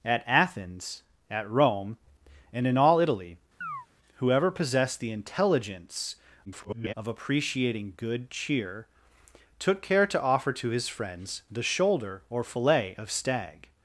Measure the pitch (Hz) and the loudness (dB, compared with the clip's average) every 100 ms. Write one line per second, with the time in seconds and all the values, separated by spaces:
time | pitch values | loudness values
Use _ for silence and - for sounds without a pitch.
0 | 113 117 - 135 175 - 90 90 - - | 0 0 4 4 4 -2 -10 -10 -12 -14
1 | _ _ _ 110 107 120 143 101 98 113 | _ _ _ -6 0 4 4 4 -6 -12
2 | _ _ _ - _ 120 127 127 147 165 | _ _ _ -20 _ -2 2 6 6 6
3 | 170 107 87 85 _ _ 1077 1077 - _ | 4 0 -6 -16 _ _ -10 -10 -14 _
4 | _ _ 123 131 180 185 147 131 135 - | _ _ 2 4 2 0 0 2 2 -2
5 | 117 107 - - 202 147 104 92 85 - | -6 -8 -6 0 4 2 0 -12 -12 -10
6 | - - _ _ 98 - - 113 110 110 | -10 -12 _ _ -16 -16 -10 -8 -6 -6
7 | 110 113 - 139 147 131 123 110 101 87 | -8 -8 0 0 0 0 0 0 -8 -8
8 | 113 120 123 - - 139 95 101 117 _ | -4 -4 -6 -10 -2 -2 -2 -10 -16 _
9 | _ _ - - _ _ - 196 - 196 | _ _ -20 -20 _ _ 0 0 4 4
10 | 202 160 131 131 139 123 120 120 - - | 4 2 2 2 2 -2 -2 -2 -4 -8
11 | 101 87 92 - _ 104 - - 190 175 | -8 -8 -12 -12 _ -6 -4 2 2 2
12 | 101 95 _ 120 117 123 127 151 95 92 | -2 -10 _ -6 -4 0 4 4 2 -8
13 | 107 - 131 127 87 78 - _ | -8 -4 -2 -4 -6 -16 -20 _